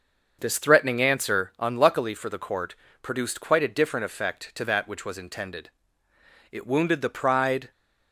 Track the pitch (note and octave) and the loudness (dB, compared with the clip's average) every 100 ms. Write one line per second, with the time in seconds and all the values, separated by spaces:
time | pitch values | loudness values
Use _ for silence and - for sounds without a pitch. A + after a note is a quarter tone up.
0 | _ _ _ _ A#2 - C#3+ D3+ C3 A#2+ | _ _ _ _ -4 -2 6 6 6 0
1 | C3 C#3 - G2+ F#2+ - A#2 A#2+ D#3 E3 | 2 0 0 0 0 -4 -4 4 4 4
2 | A2+ G#2 A2 G2+ - F#2+ F2 - - _ | -4 -6 -8 -8 -6 -6 -6 -12 -20 _
3 | - B2 A#2+ - - D#3+ C#3 G#2 D3+ B2+ | -6 -4 -4 -6 2 2 2 0 0 0
4 | G#2 - G2+ - - - A#2 G#2 G#2 G2+ | -6 -4 -4 -4 -14 -8 -2 -2 -2 -8
5 | G#2 F#2 F2+ - F#2+ F2 D#2 _ _ _ | -8 -10 -12 -10 -10 -12 -16 _ _ _
6 | _ _ _ - _ A2 G#2+ C#3 E3+ D#3+ | _ _ _ -20 _ -14 0 0 2 0
7 | B2+ - C3 C3 C3 C3 - _ _ _ | -2 0 2 2 2 -2 -6 _ _ _
8 | _ | _